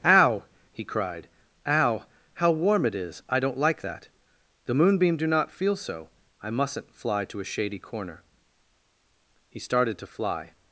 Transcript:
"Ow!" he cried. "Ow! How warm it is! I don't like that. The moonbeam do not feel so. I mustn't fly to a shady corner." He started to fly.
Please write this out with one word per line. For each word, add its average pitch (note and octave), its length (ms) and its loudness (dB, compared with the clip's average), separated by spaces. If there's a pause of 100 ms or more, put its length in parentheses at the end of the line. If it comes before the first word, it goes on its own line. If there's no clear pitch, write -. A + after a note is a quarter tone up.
"Ow!" D#3+ 380 6 (280)
he - 120 -10
cried. F#2 440 -4 (400)
"Ow! C#3+ 380 0 (300)
How E3+ 160 2
warm E3+ 340 2
it G#2 100 0
is! F2+ 340 -8
I B2+ 100 0
don't B2+ 180 -2
like D#3 260 0
that. E2+ 280 -10 (560)
The B2 100 -2
moonbeam E3+ 420 4
do D#3 100 -2
not D#3+ 240 0
feel G3 260 -2
so. D#2+ 340 -10 (320)
I G#2+ 80 -6
mustn't B2 440 -4
fly G#2 320 -2
to G2+ 140 -10
a F#2+ 40 -6
shady G2+ 360 -4
corner." F#2 420 -10 (1300)
He A#2+ 100 -14
started B2 380 0
to A#2+ 80 -12
fly. F2+ 480 -6 (180)